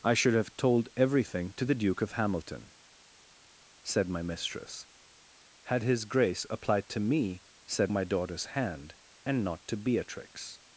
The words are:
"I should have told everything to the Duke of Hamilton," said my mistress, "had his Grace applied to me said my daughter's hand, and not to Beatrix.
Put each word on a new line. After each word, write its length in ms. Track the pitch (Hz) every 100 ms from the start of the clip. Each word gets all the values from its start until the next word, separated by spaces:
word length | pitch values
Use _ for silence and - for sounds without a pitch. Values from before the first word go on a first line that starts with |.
"I 100 | 113
should 200 | 117 131
have 220 | 113 107 -
told 320 | 131 120 113 -
everything 560 | 131 139 110 90 90
to 120 | -
the 100 | 127
Duke 280 | 131 101 92
of 100 | 107
Hamilton," 600 | - 104 90 - 60 - - - - - - - - - - - -
said 260 | - 110 92
my 140 | 87
mistress, 640 | 85 85 - - - - - - - - - - - -
"had 180 | - 123
his 220 | 113 120
Grace 420 | 107 127 107 90 -
applied 400 | 110 - 104 -
to 100 | 113
me 420 | 104 156 104 92 - - -
said 260 | - 98
my 140 | 101
daughter's 420 | 92 95 87 85 -
hand, 480 | 143 113 76 73 - - -
and 180 | - 135
not 240 | 95 82 -
to 80 | 107
Beatrix. 840 | 113 113 - - - - - - -